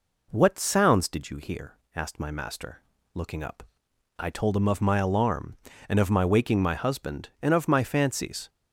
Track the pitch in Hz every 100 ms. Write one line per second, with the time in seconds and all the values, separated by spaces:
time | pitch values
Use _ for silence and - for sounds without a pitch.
0 | _ _ _ 107 185 - - 196 202 107
1 | - 78 - 71 - 87 - _ _ 85
2 | 76 - 76 73 64 - - - _ _
3 | _ - 82 80 73 - - _ _ _
4 | _ - 85 - 107 101 101 101 101 101
5 | 95 98 117 82 - - - - - 98
6 | 95 101 90 107 123 104 92 76 127 139
7 | 69 71 - _ 143 165 160 139 120 147
8 | 139 - - - - _ _